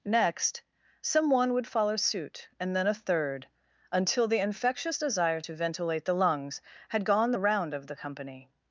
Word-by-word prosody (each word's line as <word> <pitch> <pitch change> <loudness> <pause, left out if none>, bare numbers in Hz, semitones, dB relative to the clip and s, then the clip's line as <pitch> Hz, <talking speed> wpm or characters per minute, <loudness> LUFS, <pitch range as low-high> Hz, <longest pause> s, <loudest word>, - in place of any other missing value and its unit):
Next, 230 - +1 0.4
some 310 -1 +2
one 250 -2 +4
would 250 -1 -1
follow 215 -3 +1
suit, 200 -6 -1
and 185 +1 -3
then 185 +1 +2
a 210 - +4
third, 155 -10 -2 0.4
until 190 +6 +2
the 225 0 +2
infectious 245 +9 -1
desire 175 - +1
to 160 0 -9
ventilate 165 -1 -2
the 180 - +1
lungs 155 -7 0 0.3
had 220 -3 -1
gone 220 +4 +3
the 245 - +1
round 200 -5 +1
of 140 -1 -7
the 145 - -8
company. 135 -3 -11
190 Hz, 170 wpm, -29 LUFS, 160-225 Hz, 0.4 s, one